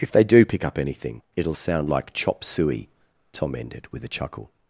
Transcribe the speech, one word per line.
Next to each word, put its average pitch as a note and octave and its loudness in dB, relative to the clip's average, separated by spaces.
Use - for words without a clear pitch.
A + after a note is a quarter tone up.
"If - -6
they A2+ 6
do A2+ 8
pick - -4
up D2+ -4
anything, C2 -6
it'll D#2+ -2
sound D#2 -2
like C#2 -2
chop - -2
suey," C#2+ 0
Tom C2+ -6
ended A#1 -14
with A2+ -12
a A#2+ -14
chuckle. - -10